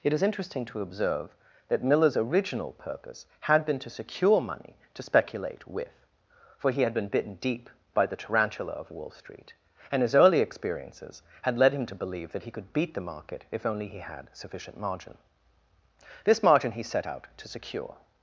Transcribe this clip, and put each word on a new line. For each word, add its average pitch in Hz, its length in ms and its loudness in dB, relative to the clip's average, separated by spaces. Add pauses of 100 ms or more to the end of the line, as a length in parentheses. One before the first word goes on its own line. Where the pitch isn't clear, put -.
It 147 100 2
is 151 100 2
interesting 190 420 -2
to 113 160 -8
observe 90 540 -2 (320)
that 117 160 0
Miller's 143 340 4
original 117 560 -2
purpose - 540 -12 (140)
had 156 240 4
been 143 140 -2
to 127 100 -12
secure 180 520 2
money - 340 -10 (200)
to - 80 -12
speculate - 640 0
with - 400 -10 (500)
for 139 140 0
he 135 100 0
had 117 120 2
been 107 140 -2
bitten 101 280 -2
deep 123 360 -4 (240)
by 101 100 4
the 95 100 -6
tarantula 107 580 0
of - 180 -10
Wall 78 180 -10
Street, - 460 -20 (360)
and 131 120 2
his 117 100 0
early 160 280 8
experiences - 840 -8 (180)
had 120 160 -2
led 135 160 6
him 139 140 -2
to - 80 -10
believe 90 380 -8
that 101 100 -6
he 113 80 -10
could 98 200 -12
beat 156 220 0
the 92 140 -6
market 76 420 -10
if - 160 -8
only 104 220 -2
he 95 100 -14
had 82 340 -14
sufficient - 480 -14
margin. 95 380 -8 (1040)
This 214 200 6
margin 143 300 6
he 113 100 -8
set 92 240 -2
out 69 220 -8 (100)
to - 100 -18
secure. - 480 -10 (280)